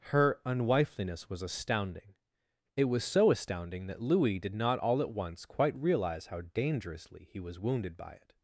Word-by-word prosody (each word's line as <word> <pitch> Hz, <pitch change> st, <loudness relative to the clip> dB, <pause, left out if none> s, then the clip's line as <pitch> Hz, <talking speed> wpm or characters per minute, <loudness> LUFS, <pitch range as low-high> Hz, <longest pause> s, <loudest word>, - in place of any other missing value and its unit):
Her 145 Hz, 0 st, +4 dB
unwifeliness 125 Hz, -, +1 dB
was 95 Hz, -2 st, -7 dB
astounding; 95 Hz, 0 st, -3 dB, 0.6 s
it 140 Hz, -, +4 dB
was 125 Hz, -2 st, +1 dB
so 205 Hz, +3 st, +6 dB
astounding 90 Hz, 0 st, -4 dB
that 95 Hz, +3 st, -9 dB
Louis 120 Hz, -, +3 dB
did 100 Hz, +1 st, -6 dB
not 120 Hz, +3 st, +1 dB
all 120 Hz, +5 st, +2 dB
at 115 Hz, -, -3 dB
once 90 Hz, -5 st, -7 dB
quite 140 Hz, +1 st, +1 dB
realize 130 Hz, -, 0 dB
how 85 Hz, -1 st, -8 dB
dangerously 95 Hz, -, -5 dB
he -, -, -12 dB
was 85 Hz, 0 st, -11 dB
wounded 110 Hz, -6 st, -2 dB
by -, -, -13 dB
it. -, -, -27 dB
105 Hz, 170 wpm, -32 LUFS, 90-130 Hz, 0.6 s, so